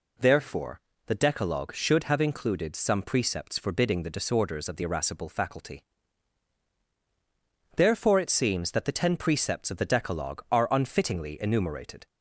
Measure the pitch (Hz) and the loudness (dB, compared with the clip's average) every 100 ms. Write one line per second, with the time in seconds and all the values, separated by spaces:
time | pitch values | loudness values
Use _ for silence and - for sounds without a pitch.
0 | _ _ 127 143 - 87 67 67 _ _ | _ _ 4 4 2 -6 -6 -10 _ _
1 | - 110 147 - 92 73 73 - - 156 | -6 2 2 2 -2 -2 -4 -6 2 2
2 | - 147 151 143 120 90 78 - - 104 | 2 0 0 0 -2 -2 -4 -4 -2 -2
3 | - 131 117 - - - 101 90 120 87 | 0 0 0 -4 -6 -6 -4 0 0 0
4 | 80 82 - 117 98 78 76 82 85 82 | -2 -6 0 0 0 -4 -8 -6 -2 -2
5 | - 82 82 - 92 80 - 69 _ _ | -4 -6 -6 -4 -4 -6 -14 -16 _ _
6 | _ _ _ _ _ _ _ _ _ _ | _ _ _ _ _ _ _ _ _ _
7 | _ _ _ _ _ _ _ - 185 226 | _ _ _ _ _ _ _ 4 4 6
8 | 226 190 175 - 117 90 87 - - - | 4 4 4 0 2 0 0 -2 -2 0
9 | 175 175 - 151 - 90 - 92 95 123 | 0 2 0 0 0 -4 -6 -4 0 0
10 | - 82 69 69 - 117 117 135 135 - | 0 -4 -4 -8 0 2 4 2 2 -2
11 | - 87 76 76 107 113 90 71 64 - | 0 -4 -6 -4 0 2 0 -4 -12 -18
12 | - _ | -20 _